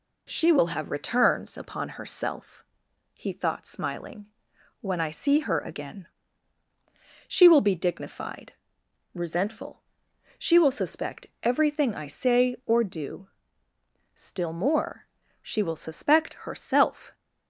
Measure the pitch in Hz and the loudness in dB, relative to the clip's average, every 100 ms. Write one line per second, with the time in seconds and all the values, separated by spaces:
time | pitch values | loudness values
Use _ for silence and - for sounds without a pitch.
0 | _ _ - - 330 294 170 156 - 143 | _ _ -12 0 2 4 2 -2 -6 -6
1 | - 240 208 - 196 - - 156 151 - | -4 2 2 0 -6 -8 -8 -8 -8 -8
2 | - - - - - - _ _ _ _ | -2 0 0 -4 -14 -20 _ _ _ _
3 | _ _ 202 180 170 147 - - 147 139 | _ _ -8 -2 -4 -2 -6 -4 -6 -6
4 | - 208 208 _ _ _ _ _ 190 175 | -12 -14 -18 _ _ _ _ _ -4 -2
5 | 160 - - 294 285 165 - - 143 196 | -2 -2 2 2 2 -2 -2 -8 -10 -10
6 | 170 _ _ _ _ _ _ _ _ _ | -16 _ _ _ _ _ _ _ _ _
7 | _ - _ - 349 311 202 180 180 - | _ -20 _ 6 8 8 4 2 -2 -2
8 | 139 - - - - _ _ _ _ _ | -12 -8 -10 -10 -16 _ _ _ _ _
9 | _ 175 170 175 208 - - - _ _ | _ -6 -2 0 -2 -4 -12 -12 _ _
10 | _ _ _ _ - 349 294 262 180 - | _ _ _ _ 4 6 6 2 -2 -2
11 | 160 - - _ 233 247 302 294 269 - | -6 -8 -18 _ -2 2 0 2 -2 -2
12 | 147 - 254 247 254 247 - 233 202 160 | -6 -2 2 4 2 -2 0 0 0 -4
13 | 143 - 190 _ _ _ _ _ _ _ | -6 -8 -14 _ _ _ _ _ _ _
14 | _ - - - 170 165 214 311 - - | _ -8 -6 -2 -4 -2 0 0 -2 -10
15 | _ _ _ _ - - 170 160 - - | _ _ _ _ -6 -2 -2 -2 -4 -4
16 | - 311 311 - - - - 277 - - | 2 2 2 -14 -8 -6 0 2 2 0
17 | - _ _ _ | -20 _ _ _